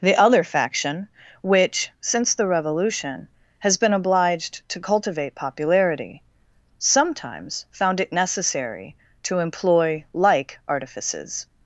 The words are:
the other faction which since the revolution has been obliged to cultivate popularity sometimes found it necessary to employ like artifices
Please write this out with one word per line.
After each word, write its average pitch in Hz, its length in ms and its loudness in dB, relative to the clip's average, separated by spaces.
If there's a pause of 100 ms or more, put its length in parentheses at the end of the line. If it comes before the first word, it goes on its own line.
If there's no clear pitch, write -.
the 190 140 4
other 233 280 6
faction 147 640 -4 (340)
which 190 500 2 (100)
since - 320 -2
the 214 140 0
revolution 160 800 -2 (320)
has 196 180 2
been 214 160 2
obliged 180 760 0
to - 100 -8
cultivate 180 560 -2
popularity 151 880 0 (560)
sometimes 151 920 -2
found 185 280 0
it 190 120 -4
necessary 139 840 -4 (280)
to 180 140 -4
employ 165 680 2 (100)
like 170 440 2 (100)
artifices - 760 -8 (200)